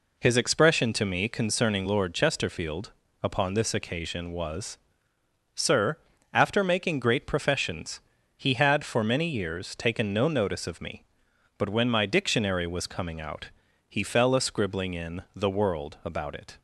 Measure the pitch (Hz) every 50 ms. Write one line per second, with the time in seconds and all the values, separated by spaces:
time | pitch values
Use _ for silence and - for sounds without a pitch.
0 | _ _ _ _ - 127 120 123 113 - - - 156 160 147 - 139 113 104 -
1 | 110 98 92 87 95 120 - - 117 104 - - 127 110 104 98 92 95 104 104
2 | 95 87 - - 147 156 - - - 90 - - 85 78 76 85 110 - _ _
3 | _ _ _ _ - 101 - - 98 92 95 110 110 - - 104 - - 92 85
4 | 82 - - 87 85 87 85 87 85 78 78 90 - - - _ _ _ _ _
5 | _ _ _ _ _ _ _ _ _ _ _ - - - 156 117 101 120 160 _
6 | _ _ _ _ _ _ - 120 139 - - 208 196 180 175 185 - 185 160 135
7 | 117 117 117 143 - - - 147 - - 139 - - - 82 78 - - - -
8 | _ _ _ _ _ _ _ _ - 139 131 - 147 143 143 151 - - - 123
9 | 107 107 120 143 165 170 151 110 90 80 82 87 - - - - - 120 113 -
10 | 110 101 98 110 123 165 160 127 104 90 90 - - 90 82 - 80 76 73 -
11 | _ _ _ _ _ _ _ _ _ _ _ _ 104 98 101 113 120 123 117 110
12 | 104 101 110 - - - - 131 107 98 92 90 87 85 87 87 - - - -
13 | 92 85 80 80 80 76 78 - - - - _ _ _ _ _ _ _ - 104
14 | 98 - - 120 120 127 131 131 - - - - 104 95 98 95 92 92 87 85
15 | 85 82 85 92 - _ _ 95 101 101 95 101 107 98 87 76 73 76 - -
16 | _ 85 82 82 78 73 - - - - - -